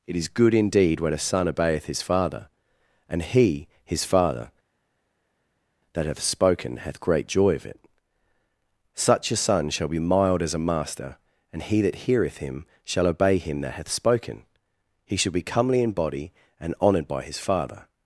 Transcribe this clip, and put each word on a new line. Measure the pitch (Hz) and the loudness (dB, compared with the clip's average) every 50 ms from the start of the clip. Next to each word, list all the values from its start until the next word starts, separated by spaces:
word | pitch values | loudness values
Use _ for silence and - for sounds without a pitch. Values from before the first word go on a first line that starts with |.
| _ | _
It | - 87 | -4 -4
is | 87 80 | -4 -4
good | - _ - 117 113 110 | -4 _ 4 4 6 6
indeed | 110 107 101 90 101 95 82 80 76 | 4 2 4 4 4 4 4 2 0
when | 82 78 78 | 0 -2 -2
a | |
son | 76 - - - 92 87 | -2 -2 -2 0 0 0
obeyeth | 85 73 - 85 82 78 76 - | 0 0 0 0 0 0 -2 -4
his | - 69 - | -6 -8 -8
father; | - - 90 92 90 80 71 58 - - _ _ _ _ _ _ _ _ _ _ _ | -4 -2 0 0 0 -2 -4 -10 -14 -16 _ _ _ _ _ _ _ _ _ _ _
and | _ 78 85 | _ -6 -6
he | 85 - - 127 123 98 76 71 76 _ _ _ _ | -4 2 4 4 4 4 2 -4 -8 _ _ _ _
(his | - 87 78 - | -6 -6 -4 -2
father) | - - 92 90 80 65 60 58 - _ _ _ _ _ _ _ _ _ _ _ _ _ _ _ _ _ _ _ _ _ _ _ _ _ _ _ _ | 2 2 4 4 2 0 -4 -10 -14 _ _ _ _ _ _ _ _ _ _ _ _ _ _ _ _ _ _ _ _ _ _ _ _ _ _ _ _
that | _ 85 78 | _ -4 -4
hath | 78 73 - | -4 -4 -4
spoken | - - - _ 95 92 87 - - 60 62 - | -4 -6 0 _ 2 2 2 2 -4 -10 -10 -8
hath | - - - - | -10 -12 -12 -6
great | - 92 82 73 - - | -2 0 0 0 0 -2
joy | - 92 98 98 78 | 0 2 2 2 2
of | 67 - | 0 -6
it. | - - _ _ _ _ _ _ _ _ _ _ _ _ _ _ _ _ _ _ _ _ _ _ _ _ | -14 -18 _ _ _ _ _ _ _ _ _ _ _ _ _ _ _ _ _ _ _ _ _ _ _ _
Such | - - - 120 - - - | -2 4 4 4 4 2 -4
a | 120 | -2
son | - - - 104 87 76 76 | -2 2 2 2 2 2 -2
shall | - - 82 | -2 -4 -4
be | 73 80 82 | -2 -2 -2
mild | 82 85 90 98 98 92 92 85 | 2 2 4 4 4 4 2 0
as | 85 78 80 | 0 -2 -2
a | 80 80 | -2 -2
master, | 87 85 80 73 - - - 78 69 67 _ _ _ _ _ _ _ | -2 -2 -2 -4 -6 -8 -10 -12 -12 -14 _ _ _ _ _ _ _
and | - 82 | -12 -12
he | - - 107 107 | -4 0 2 2
that | 101 90 - - - - | 2 2 0 -2 -2 0
heareth | 127 120 90 73 - - | 2 2 0 -2 -4 -8
him | 76 67 65 69 - _ _ _ _ | -10 -8 -8 -10 -12 _ _ _ _
shall | - - 92 87 | -4 -2 2 2
obey | 90 82 - 98 98 98 90 | 2 2 2 2 2 2 2
him | - 82 71 71 | -2 -4 -6 -4
that | 71 65 - | -6 -6 -8
hath | - 76 - | -10 -8 -8
spoken. | - - - 113 120 117 - - - 55 - _ _ _ _ _ _ _ _ _ _ _ _ | -8 0 2 2 2 2 -2 -8 -14 -14 -16 _ _ _ _ _ _ _ _ _ _ _ _
He | _ 104 | _ -2
shall | 92 - 98 | -2 -2 0
be | 82 90 | 0 -2
comely | 82 - - 117 120 127 131 127 | -4 0 0 0 2 2 2 2
in | 120 117 | 2 0
body | 101 90 80 76 67 69 73 85 _ _ _ _ _ _ | 0 -2 -4 -4 -4 -8 -10 -12 _ _ _ _ _ _
and | 76 82 80 _ | -8 -8 -4 _
honoured | - 101 95 85 76 | 4 4 4 4 0
by | - 73 67 | -2 -6 -6
his | 64 69 - - | -6 -8 -12 -8
father. | - - 98 90 71 64 - - - _ _ _ _ | -2 0 0 0 0 -4 -10 -18 -20 _ _ _ _